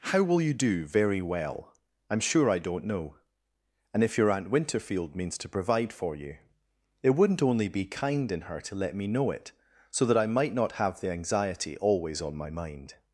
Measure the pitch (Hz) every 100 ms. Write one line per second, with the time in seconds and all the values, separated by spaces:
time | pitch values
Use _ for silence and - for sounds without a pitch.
0 | - 190 185 170 160 135 127 90 76 104
1 | 104 98 87 87 73 - - _ _ _
2 | _ 208 - 165 127 92 87 87 104 101
3 | 76 - _ _ _ _ _ _ _ 110
4 | 110 - 107 98 92 135 156 113 - 95
5 | 85 92 90 - - 101 92 113 117 -
6 | 87 76 71 76 _ _ _ _ _ _
7 | 131 139 202 185 135 117 101 98 95 -
8 | 139 143 123 85 85 78 - 98 95 98
9 | 101 120 127 71 - _ _ _ _ -
10 | 120 113 110 120 143 120 110 - 101 90
11 | 95 87 85 107 101 90 - 73 104 98
12 | 82 76 80 76 76 80 82 73 69 -
13 | _